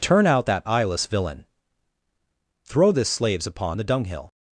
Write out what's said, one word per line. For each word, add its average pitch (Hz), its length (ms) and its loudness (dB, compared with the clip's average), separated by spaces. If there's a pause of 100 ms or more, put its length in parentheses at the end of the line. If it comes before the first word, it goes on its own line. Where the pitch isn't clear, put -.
Turn 202 260 4
out 131 200 2
that 95 200 0
eyeless 107 400 0
villain. 85 380 -4 (1200)
Throw 175 260 4
this 139 200 0
slaves 104 360 -2
Upon 90 320 -6
the 107 80 -4
dunghill. 98 460 -4 (220)